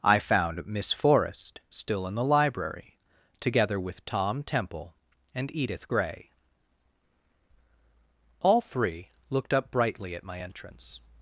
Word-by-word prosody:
I - - +7
found 85 +1 +1
Miss 105 -1 +1
Forrest - - +3
still 95 -4 +1
in 95 - -7
the 120 - -1
library, 145 -1 +1 0.4
together 105 -2 +2
with 90 -1 -9
Tom 105 +7 -2
Temple - - -5 0.4
and 130 +3 -5
Edith 130 -8 -4
Gray. - - -2 2.1
All 205 +6 +6
three 95 - -4 0.2
looked 135 0 -2
up 135 -1 +2
brightly 110 -7 -1
at 85 - -12
my 90 -1 -10
entrance. 90 -7 -5
105 Hz, 125 wpm, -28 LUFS, 95-135 Hz, 2.1 s, I